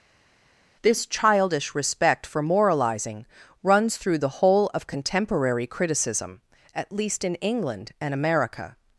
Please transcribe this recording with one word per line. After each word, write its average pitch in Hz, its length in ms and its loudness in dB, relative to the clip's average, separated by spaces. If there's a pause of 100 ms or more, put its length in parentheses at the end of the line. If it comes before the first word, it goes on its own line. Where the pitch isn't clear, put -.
(800)
This 226 240 2
childish 190 680 2
respect 156 500 0
for - 160 -4
moralizing 139 840 0 (380)
runs 208 340 2
through 170 220 -2
the 143 100 0 (100)
whole 196 340 4
of - 140 -4
contemporary 139 800 -2
criticism 113 760 -4 (320)
at - 180 -8
least 208 320 -4
in 180 120 -2
England 156 640 -4
and 143 140 -4
America. 139 640 -2 (220)